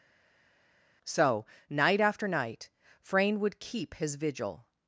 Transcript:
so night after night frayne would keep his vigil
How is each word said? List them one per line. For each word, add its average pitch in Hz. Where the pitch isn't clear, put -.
so 127
night 156
after 208
night 139
frayne 202
would 202
keep -
his 147
vigil 127